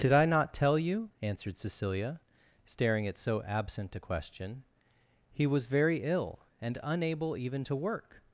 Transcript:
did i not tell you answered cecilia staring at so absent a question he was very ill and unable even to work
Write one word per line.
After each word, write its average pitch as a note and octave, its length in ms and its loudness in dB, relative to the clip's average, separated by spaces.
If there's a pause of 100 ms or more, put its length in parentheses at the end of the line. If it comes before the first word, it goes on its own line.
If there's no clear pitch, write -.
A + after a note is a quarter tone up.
did C3 120 6
i D3 120 8
not D#3+ 260 2
tell D3 280 4
you G3 420 -2
answered G2+ 360 -4
cecilia G#2 640 -4 (420)
staring A2 420 2
at G2 120 -4
so A2 260 0
absent G#2 540 -4
a F2+ 40 -6
question F#2+ 640 -6 (720)
he D3 140 0
was C#3 180 2
very C#3+ 380 2
ill C#3+ 380 -2 (200)
and A#2 220 -4
unable D#3+ 520 -2
even B2+ 300 -4
to C#3 140 -2
work F#3 440 -6 (120)